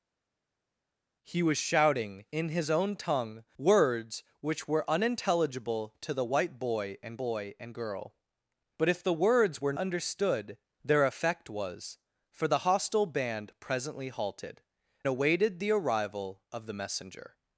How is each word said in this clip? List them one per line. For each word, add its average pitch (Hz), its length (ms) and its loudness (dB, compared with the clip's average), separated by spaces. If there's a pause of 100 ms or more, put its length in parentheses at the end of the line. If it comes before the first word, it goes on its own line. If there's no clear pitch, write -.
(1200)
He 175 200 0
was 156 140 4
shouting 127 720 2
in 160 180 -2
his 156 220 -2
own 190 260 0
tongue 113 480 -4 (140)
words 131 640 4 (180)
which 156 260 -2
were 151 220 0
unintelligible 156 1120 0
to 147 140 -6
the 127 100 0
white 139 340 0
boy 107 440 -2
and 113 160 -10
boy 110 420 -4
and 117 160 -12
girl. 107 400 -8 (640)
But 160 100 4
if 175 140 0
the 185 100 2
words 196 500 4
were 139 180 0
understood, 170 800 -2 (260)
their 147 220 4
effect 165 440 -2
was, 101 480 -6 (340)
for 156 160 -2
the 139 120 4
hostile 202 460 2
band 120 540 -4
presently 131 500 -4
halted, - 520 -6 (460)
awaited 165 520 2
the 208 120 -2
arrival 107 800 -2
of 113 140 -10
the 107 80 -8
messenger. - 680 -8 (180)